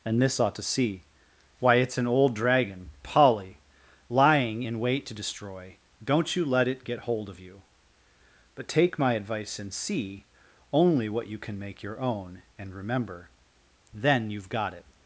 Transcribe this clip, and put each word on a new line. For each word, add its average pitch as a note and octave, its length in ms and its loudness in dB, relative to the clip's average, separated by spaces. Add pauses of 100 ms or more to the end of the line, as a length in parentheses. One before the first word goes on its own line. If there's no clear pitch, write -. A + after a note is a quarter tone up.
"And A2+ 160 2
this C3 180 2
'ought A2 160 2
to - 60 -10
see,' G#2 420 -2 (560)
why, B2 160 6
it's B2+ 220 2
an A#2+ 100 0
old B2+ 280 4
dragon, A2 560 0 (120)
Polly, A2+ 560 4 (500)
lying B2+ 520 4
in A#2 180 -4
wait B2+ 280 -2
to A2 80 -12
destroy. F#2+ 640 -12 (260)
Don't D3+ 320 0
you F3 100 0
let B2+ 220 4
it C3 180 -6
get A#2 160 -6
hold G#2+ 280 -4
of F2+ 120 -16
you, F#2 240 -18 (920)
but C3 120 -12
take F3 300 2
my C3 160 2
advice G#2+ 460 -6
and G2+ 140 -10
see G2+ 520 -6 (480)
only D3 360 4
what A2 180 -4
you G#2+ 100 -10
can G#2 220 -8
make G2+ 240 -12
your G#2 160 -10
own G2 420 -6 (160)
and G2 160 -12
remember. G2 560 -6 (640)
Then A2+ 380 0
you've G2+ 180 -10
got G2+ 240 -4
it." F2 140 -20 (180)